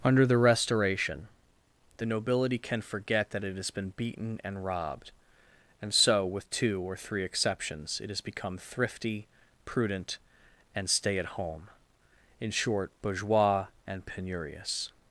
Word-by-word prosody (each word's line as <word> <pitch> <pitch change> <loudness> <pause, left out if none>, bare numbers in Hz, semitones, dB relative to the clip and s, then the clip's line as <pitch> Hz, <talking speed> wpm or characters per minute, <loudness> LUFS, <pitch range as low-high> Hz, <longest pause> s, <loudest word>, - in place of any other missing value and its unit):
Under 130 +1 +8
the 125 -1 +6
Restoration 115 -5 +4 0.7
the 115 - -4
nobility 125 +3 +1
can 120 -1 -3
forget 105 0 -1
that 100 - -4
it 95 -1 -5
has 95 -1 -3
been 95 -1 -7
beaten 115 -1 -5
and 100 -1 -7
robbed, 90 -2 -5 0.7
and 105 -1 -7
so, 100 -1 +8
with 95 +2 -6
two 105 -7 +1
or 95 +1 -6
three 100 +1 -4
exceptions, 75 -4 -1
it 100 - -9
has 100 -1 -3
become 100 -3 -7
thrifty, 110 0 -3 0.4
prudent, 100 -7 -2 0.6
and 95 -2 -3
stay 100 +1 +4
at 90 - -6
home, 80 -5 -7 0.7
in 110 - -4
short, 105 -3 0
bourgeois 100 0 +3 0.2
and 95 -1 -8
penurious. 90 -5 -5
100 Hz, 140 wpm, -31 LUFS, 95-110 Hz, 0.7 s, Under